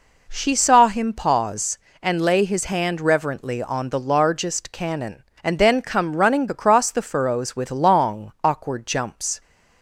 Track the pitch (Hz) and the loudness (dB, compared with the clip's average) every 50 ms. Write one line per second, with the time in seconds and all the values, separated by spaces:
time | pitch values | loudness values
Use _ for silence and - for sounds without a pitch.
0 | _ _ _ _ _ - - - - 277 269 247 - - 254 240 240 226 196 233 | _ _ _ _ _ -10 -10 -4 -2 -2 0 0 2 6 6 6 6 6 2 -4
1 | 226 226 214 - - 165 139 117 113 107 104 107 - - - _ _ _ _ _ | -4 -4 -6 -2 0 0 2 2 0 -4 -6 -8 -6 -8 -8 _ _ _ _ _
2 | - 185 180 170 165 170 180 190 208 180 202 185 - - 202 175 175 175 175 160 | -4 -2 -2 0 2 2 2 2 2 0 -2 -4 -4 -4 -4 -2 -2 -2 -4 0
3 | 156 160 160 151 151 147 135 - - 131 123 120 117 - 131 127 127 131 143 135 | 2 2 2 2 2 -4 -6 -6 -8 -8 -6 -6 -6 -4 -4 -4 -4 -2 -4 -4
4 | 127 135 143 147 156 156 170 156 - 175 - - - - - - 185 165 160 151 | 0 2 2 4 4 2 0 -2 -4 -6 -6 -8 -10 -12 -10 -8 -6 -6 -4 -6
5 | 127 110 87 67 _ _ _ _ - 160 170 156 202 220 240 254 247 - - 208 | -6 -8 -10 -14 _ _ _ _ -4 -4 2 4 4 4 4 2 -2 -2 -2 -2
6 | 175 165 151 160 190 220 262 285 277 196 - - - 208 214 240 247 - - 240 | -2 0 0 2 2 2 2 0 -2 -4 -6 0 2 4 4 4 4 0 -4 -6
7 | - - - 143 131 127 120 120 127 - - 127 127 - 135 135 156 185 190 170 | -6 -2 -2 -2 0 0 0 -2 -4 -6 -6 -8 -6 -6 -4 2 4 4 4 4
8 | 135 113 104 107 104 107 _ _ - 156 147 - - 147 131 117 117 - - 135 | 2 0 -4 -8 -14 -16 _ _ 0 0 0 0 -6 -6 -6 -6 -6 -4 -4 -4
9 | 123 110 _ _ - - - - _ _ _ _ _ _ _ _ | -4 -4 _ _ -8 -8 -8 -8 _ _ _ _ _ _ _ _